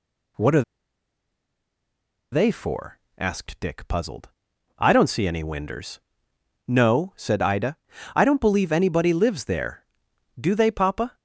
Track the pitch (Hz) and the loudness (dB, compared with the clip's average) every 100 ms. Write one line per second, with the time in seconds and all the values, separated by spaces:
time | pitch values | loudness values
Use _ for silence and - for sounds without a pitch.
0 | _ _ _ - 110 156 120 _ _ _ | _ _ _ 0 4 4 2 _ _ _
1 | _ _ _ _ _ _ _ _ _ _ | _ _ _ _ _ _ _ _ _ _
2 | _ _ _ 139 220 - - 65 - - | _ _ _ 0 2 0 -6 -6 -10 -20
3 | _ _ 92 85 - - 85 - - 87 | _ _ -6 -6 -14 -8 -8 -8 -4 -4
4 | 80 58 - _ _ _ _ _ 117 247 | -4 -12 -18 _ _ _ _ _ 2 4
5 | 170 - 95 85 78 76 73 62 - - | 2 0 -2 -2 -4 -6 -8 -12 -14 -18
6 | _ _ _ _ _ _ - 127 117 123 | _ _ _ _ _ _ 0 4 4 4
7 | 185 - - 104 92 101 120 156 _ - | 0 -10 -4 0 0 -2 -4 -8 _ -20
8 | - - 220 285 220 202 185 156 190 165 | -6 2 2 4 2 2 0 0 2 2
9 | 170 170 233 170 - 82 58 - _ _ | 0 2 0 -2 -4 -4 -4 -10 _ _
10 | _ _ _ - 139 208 220 214 190 - | _ _ _ -6 -2 2 0 2 -2 0
11 | 240 _ | -8 _